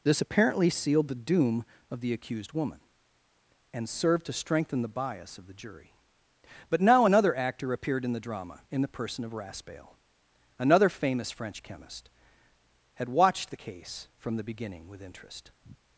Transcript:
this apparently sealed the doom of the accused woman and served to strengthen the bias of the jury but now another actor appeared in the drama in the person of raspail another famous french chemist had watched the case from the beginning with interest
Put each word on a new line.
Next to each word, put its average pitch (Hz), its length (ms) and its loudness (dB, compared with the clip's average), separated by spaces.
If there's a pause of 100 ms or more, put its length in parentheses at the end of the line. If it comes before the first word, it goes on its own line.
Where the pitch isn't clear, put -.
this 151 180 2
apparently 190 480 4
sealed 151 380 2
the 131 80 -6
doom 120 480 2 (260)
of 123 120 -8
the 120 120 -2
accused 110 400 -8
woman 147 280 -6 (920)
and 113 140 -6
served 165 380 0
to 131 80 -8
strengthen 156 480 -2
the 117 60 -4
bias 110 500 -8
of 92 100 -20
the 98 60 -18
jury 95 400 -18 (760)
but 165 120 2
now 240 240 8
another 196 320 6
actor 127 360 -2
appeared 131 320 -2
in 123 100 -2
the 117 60 -4
drama 95 420 -10 (100)
in 139 100 0
the 139 60 0
person 117 360 -8
of 113 100 -8
raspail 95 600 -12 (640)
another 175 320 6
famous 127 420 -4
french 110 300 -10
chemist - 480 -18 (840)
had 127 140 -6
watched 175 440 2
the 131 60 -12
case - 540 -14 (100)
from 113 180 -4
the 110 80 -6
beginning 104 440 -10
with 98 140 -16
interest - 500 -18 (460)